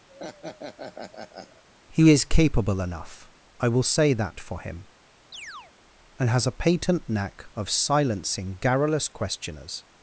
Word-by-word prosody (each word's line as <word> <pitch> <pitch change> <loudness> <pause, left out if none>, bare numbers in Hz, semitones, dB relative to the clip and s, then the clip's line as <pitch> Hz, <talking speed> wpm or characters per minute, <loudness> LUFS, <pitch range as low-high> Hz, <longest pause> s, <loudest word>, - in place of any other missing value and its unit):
He 160 -1 +8
is 140 -5 +5
capable 120 - +1
enough, 85 -3 -10 0.3
I 125 - 0
will 125 +2 +2
say 150 +2 +4
that 110 -8 -5
for - - -12
him, 85 +4 -13 1.3
and 125 -4 +1
has 125 -1 +2
a - - +1
patent 170 +2 0
knack 100 -3 -6
of 105 -4 -7
silencing 100 - 0
garrulous 140 +5 +1
questioners. - - -8
125 Hz, 115 wpm, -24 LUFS, 100-150 Hz, 1.3 s, He